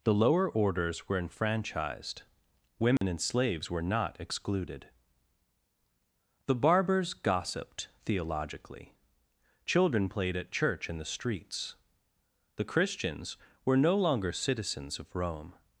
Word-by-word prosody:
The 110 Hz, -, +5 dB
lower 155 Hz, -, +5 dB
orders 95 Hz, -, 0 dB
were 95 Hz, -1 st, +1 dB
enfranchised; 110 Hz, +6 st, -3 dB, 0.6 s
women 120 Hz, -3 st, +4 dB
and 85 Hz, -3 st, -3 dB
slaves 120 Hz, -10 st, +1 dB
were 85 Hz, -1 st, -2 dB
not 105 Hz, +4 st, -1 dB
excluded. 90 Hz, -9 st, -4 dB, 1.6 s
The 135 Hz, -, +4 dB
barbers 180 Hz, +6 st, +4 dB
gossiped 90 Hz, -3 st, -2 dB
theologically. 80 Hz, -7 st, -5 dB, 0.7 s
Children 120 Hz, -, +4 dB
played 95 Hz, -3 st, -2 dB
at 90 Hz, -, -4 dB
church -, -, 0 dB
in 85 Hz, -, -5 dB
the 80 Hz, -, -8 dB
streets. 100 Hz, +2 st, -4 dB, 0.8 s
The -, -, -2 dB
Christians -, -, -1 dB, 0.3 s
were 130 Hz, 0 st, +4 dB
no 160 Hz, +7 st, +6 dB
longer 145 Hz, -, +2 dB
citizens 95 Hz, -, -2 dB
of -, -, -15 dB
Rome. 85 Hz, -2 st, -4 dB
100 Hz, 115 wpm, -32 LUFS, 85-130 Hz, 1.6 s, no